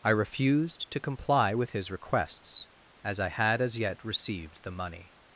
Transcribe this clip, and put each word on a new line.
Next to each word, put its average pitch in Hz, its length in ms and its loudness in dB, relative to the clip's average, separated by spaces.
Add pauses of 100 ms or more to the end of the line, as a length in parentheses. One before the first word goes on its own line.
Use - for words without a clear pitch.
I 110 60 4
refused 135 800 2
to 151 80 -4
comply 131 540 2
with 120 180 0
his 95 200 -4
requests, - 760 -2 (360)
as 101 160 -2
I 95 100 0
had 113 320 2
as 120 160 0
yet 104 260 -2
received 95 600 -4
the 95 80 -8
money. 90 420 -8 (220)